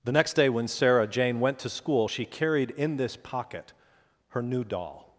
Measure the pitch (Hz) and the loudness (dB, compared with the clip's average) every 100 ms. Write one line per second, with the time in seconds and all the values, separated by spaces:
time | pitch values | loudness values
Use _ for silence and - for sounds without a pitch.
0 | 123 135 160 - 139 117 117 - 127 127 | 2 2 4 4 4 2 -2 2 4 6
1 | 110 120 123 120 127 135 120 - - 135 | 2 0 0 2 0 0 -8 -8 0 0
2 | 107 - - - 160 151 123 - 151 143 | 0 -4 -8 -4 -2 0 -2 -4 -4 -2
3 | 123 - - 127 117 87 - _ _ _ | -4 -6 -8 -8 -8 -14 -16 _ _ _
4 | _ _ _ 127 120 127 110 95 82 - | _ _ _ -6 -4 -4 -4 -6 -8 -14
5 | - | -20